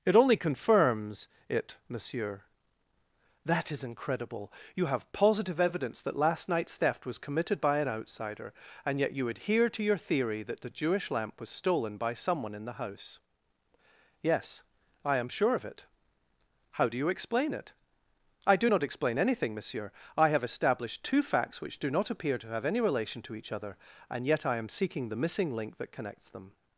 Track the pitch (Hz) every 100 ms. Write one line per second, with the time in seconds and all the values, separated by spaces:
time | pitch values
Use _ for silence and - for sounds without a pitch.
0 | - 196 262 226 165 139 - 214 143 110
1 | 104 104 - _ _ 120 - - _ 120
2 | - 123 107 98 _ _ _ _ _ _
3 | _ _ _ _ 143 165 - 147 123 117
4 | - 123 117 113 101 - - - 160 127
5 | - - 208 208 185 160 175 165 131 -
6 | - 139 156 165 - 170 - - 151 -
7 | 135 113 - 143 165 180 147 147 139 110
8 | 113 - 110 107 110 - - - - 139
9 | 139 135 123 113 - 220 233 - 208 202
10 | - 147 120 107 104 117 120 - 156 190
11 | - 123 110 - 117 - 185 170 110 104
12 | 117 123 - 170 110 104 113 120 113 98
13 | - - _ _ _ _ _ _ _ _
14 | _ _ 160 151 - - _ _ _ _
15 | 143 135 123 - 214 247 107 - - _
16 | _ _ _ _ _ _ _ - 123 120
17 | 151 185 - 233 302 117 - _ _ _
18 | _ _ _ _ - 190 233 196 143 -
19 | 135 117 208 254 127 107 - 117 101 -
20 | - - 160 147 117 - 147 127 117 -
21 | - 277 277 135 - - - - 147 147
22 | 214 214 151 123 113 113 131 220 220 131
23 | 110 117 - 104 - 104 104 95 - -
24 | - 123 127 151 143 117 110 - 190 156
25 | 120 107 160 - 170 113 107 - - -
26 | 104 - - 104 98 _ _